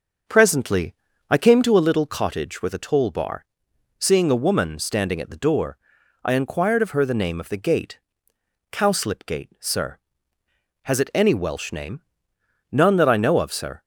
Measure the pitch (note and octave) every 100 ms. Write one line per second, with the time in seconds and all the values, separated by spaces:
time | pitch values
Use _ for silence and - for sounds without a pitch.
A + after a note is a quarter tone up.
0 | _ _ _ A3 A3 C#3+ - F#2+ D#2+ _
1 | _ _ _ C#3+ A3+ A#3+ A#3+ G3+ D#3 D#3
2 | D3+ - G2 E2 D2+ - F#2 F2+ - D3
3 | A#2 E2+ A#1+ - _ _ _ _ _ _
4 | - F#3+ E3+ B2 D3+ F#3+ E2 D#2 - A2
5 | F#2+ E2+ C#2 G2 C#3+ C#3 D2+ - _ _
6 | _ _ - B2+ C3 - F#3+ A3+ G#3+ C#3+
7 | C3+ A#2 F2+ E2+ - G2+ E3 C3+ - -
8 | _ _ _ _ _ _ _ - G3+ -
9 | G#2+ F#2 - D2+ C2+ _ - G2+ C#2+ -
10 | _ _ _ _ _ _ _ _ - C3
11 | C#3 - G#3 A2+ E2+ C#2 - E2 D2 B2+
12 | _ _ _ _ _ _ _ B2 F3+ F#3+
13 | C#3+ A2 A2+ D#3+ D#2+ - C#2 -